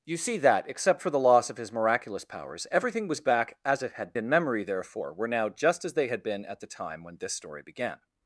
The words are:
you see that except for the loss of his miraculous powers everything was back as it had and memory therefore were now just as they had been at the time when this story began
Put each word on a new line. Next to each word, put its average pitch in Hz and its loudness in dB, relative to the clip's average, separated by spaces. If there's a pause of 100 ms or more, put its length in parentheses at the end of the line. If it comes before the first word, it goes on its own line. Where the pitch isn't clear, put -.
you 165 -6
see 226 -2
that 127 4
except - 0
for 180 -2
the 143 2
loss 123 8
of 110 -10
his 113 -8
miraculous 110 0
powers 78 -12
everything 214 0
was 151 -4
back 117 2
as 139 0
it 123 -8
had 98 -10
and 110 -2
memory 135 2
therefore 90 -6
were 107 -4
now 113 0
just 165 0
as 165 -6
they 143 0
had 113 -6
been 101 -6
at 101 -12
the 107 -14
time 82 -10
when 87 -16
this 92 -8
story 73 -12
began 90 -8 (260)